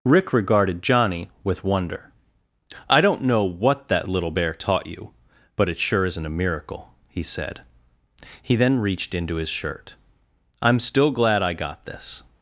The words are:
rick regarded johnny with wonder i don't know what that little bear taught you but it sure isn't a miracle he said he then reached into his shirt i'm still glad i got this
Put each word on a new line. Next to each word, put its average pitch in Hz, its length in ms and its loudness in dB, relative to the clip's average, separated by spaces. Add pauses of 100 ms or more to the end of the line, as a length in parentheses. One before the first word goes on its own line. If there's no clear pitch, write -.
rick 170 300 4
regarded 98 480 2
johnny 104 480 0 (140)
with 95 200 -4
wonder 92 480 -2 (800)
i 139 120 6
don't 190 200 2
know 120 220 2
what 98 460 0
that 87 200 0
little 87 240 -2
bear 82 240 -2
taught - 320 -2
you - 260 -14 (440)
but 98 120 2
it 85 100 -4
sure 95 280 0
isn't 82 200 -4
a 78 40 -6
miracle 82 640 -4 (140)
he 90 140 -8
said - 400 -6 (800)
he 123 140 2
then 123 240 4
reached 98 340 -2
into 85 220 -2
his 80 140 -4
shirt - 460 -10 (680)
i'm 120 180 4
still 139 300 2
glad 113 320 2
i 90 120 0
got 80 320 -10
this - 380 -14 (180)